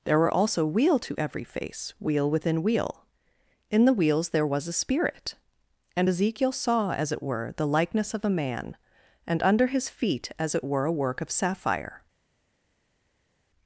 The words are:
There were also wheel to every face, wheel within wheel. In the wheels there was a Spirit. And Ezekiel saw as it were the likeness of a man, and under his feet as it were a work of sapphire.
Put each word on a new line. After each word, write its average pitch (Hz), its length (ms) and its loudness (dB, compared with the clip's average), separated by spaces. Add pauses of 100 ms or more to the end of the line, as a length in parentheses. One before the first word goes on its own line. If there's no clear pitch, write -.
There 156 160 2
were 165 120 4
also 180 340 2
wheel 247 340 2
to - 180 -6
every - 260 -4
face, - 560 -10
wheel 147 300 0
within 160 340 0
wheel. 208 420 -2 (640)
In 220 160 6
the 262 80 6
wheels 160 360 2
there 151 180 2
was 143 200 -2
a 170 60 -6
Spirit. - 600 -4 (600)
And 185 140 2
Ezekiel 220 440 0
saw 226 400 0
as 151 200 -2
it - 100 -4
were 117 340 -4
the 156 100 0
likeness 170 480 0
of 208 100 -4
a 208 60 0
man, 143 460 -2 (500)
and 165 160 -2
under 220 260 4
his 262 220 -2
feet 165 480 -2
as 160 160 -2
it 170 100 -2
were 139 220 0
a 165 60 0
work 135 280 -2
of 156 100 -6
sapphire. 123 720 -4 (1600)